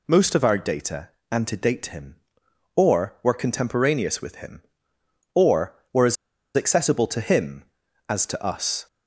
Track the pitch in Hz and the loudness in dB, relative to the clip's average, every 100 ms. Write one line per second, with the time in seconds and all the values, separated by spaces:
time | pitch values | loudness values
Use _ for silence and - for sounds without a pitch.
0 | - 170 190 160 123 101 95 76 - 71 | 4 4 4 2 2 2 -2 -6 -6 -10
1 | 90 _ _ 113 110 101 123 123 - 82 | -12 _ _ -4 -4 -2 -2 -2 -10 -14
2 | 69 - _ _ _ _ _ - 185 90 | -16 -20 _ _ _ _ _ 2 4 2
3 | 95 _ 127 - 131 - 123 123 135 151 | 0 _ -2 0 -4 -4 -4 0 0 0
4 | 87 - - - - - _ _ _ _ | -4 -6 -10 -14 -18 -18 _ _ _ _
5 | _ _ _ 175 175 85 85 _ _ 131 | _ _ _ 2 4 4 0 _ _ 2
6 | 123 - _ _ _ 143 - 170 160 143 | 2 0 _ _ _ -2 0 0 2 0
7 | 113 120 - 170 73 69 _ _ _ _ | 0 -2 0 0 0 -12 _ _ _ _
8 | - 104 - - 98 - - - - _ | -6 -4 -4 -4 -6 -6 -6 -8 -12 _